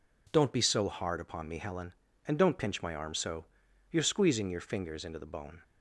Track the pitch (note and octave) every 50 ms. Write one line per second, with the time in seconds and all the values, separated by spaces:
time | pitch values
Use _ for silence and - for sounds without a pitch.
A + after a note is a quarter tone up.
0 | _ _ _ _ _ _ - D#3 D3 B2 - B2 A2 - - A#2+ G2+ F2+ - -
1 | F#2+ F2 F2 D#2+ E2 - - E2+ D#2 D#2 E2 D#2 G#2 G2+ F#2 F2+ F2+ F2 - _
2 | _ _ _ _ _ - D3+ D3 F#3+ F3+ C#3+ - - G#2+ F#2+ - - E2+ D#2+ D2+
3 | D#2 D#2 D#2 - - F#2+ E2 D#2+ - _ _ _ _ _ _ _ _ _ - E3
4 | C#3+ - - - G3+ F3 B2+ A2 G2+ F#2 F2 E2+ - - - G2+ F2+ D#2+ D#2 D#2
5 | D#2 E2+ D#2+ D#2 D#2 D#2 D#2+ E2 D2 D2 D#2+ D#2+ - _ _ _